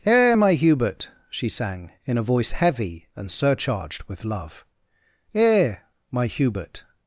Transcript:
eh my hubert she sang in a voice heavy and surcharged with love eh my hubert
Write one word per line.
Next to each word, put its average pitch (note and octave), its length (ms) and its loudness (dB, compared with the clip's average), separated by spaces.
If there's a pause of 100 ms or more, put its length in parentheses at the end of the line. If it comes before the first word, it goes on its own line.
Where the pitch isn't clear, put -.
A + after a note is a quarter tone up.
eh A#3+ 300 4
my G#3 220 4
hubert C3+ 560 2 (180)
she - 220 -6
sang F#2 420 -4 (140)
in B2 100 -2
a A#2 60 0
voice A#2+ 300 2
heavy A2+ 640 -2
and F#2+ 160 -6
surcharged A#2+ 720 -2
with - 200 -12
love G2 400 -8 (720)
eh G#3 440 2 (340)
my B2 160 -2
hubert G#2+ 560 -4 (220)